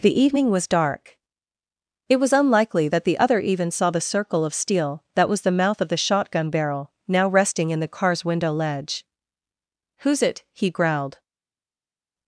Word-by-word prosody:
The 205 +2 +4
evening 280 -1 +3
was 185 -3 0
dark, 175 - -1 0.9
it 260 - +6
was 270 0 +2
unlikely 220 - +3
that 170 +2 0
the 175 - 0
other 245 -2 +4
even 185 -3 -1
saw 175 +1 +1
the 170 -1 -2
circle 175 -2 -1
of 155 - -7
steel 155 -7 -2
that 180 -1 +4
was 205 -2 -1
the 190 - +1
mouth 190 +3 +1
of - - -3
the 170 - -1
shotgun 175 -4 0
barrel, 145 -3 -3 0.2
now 185 0 +2
resting 190 -4 +2
in 160 -1 -2
the 160 - -2
car's 180 +1 -1
window 170 -1 -1
ledge. 150 -2 -4 0.9
"Who's 285 0 0
it?" - - 0
he 200 -4 -1
growled. 155 -6 -2
180 Hz, 170 wpm, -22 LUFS, 160-205 Hz, 0.9 s, it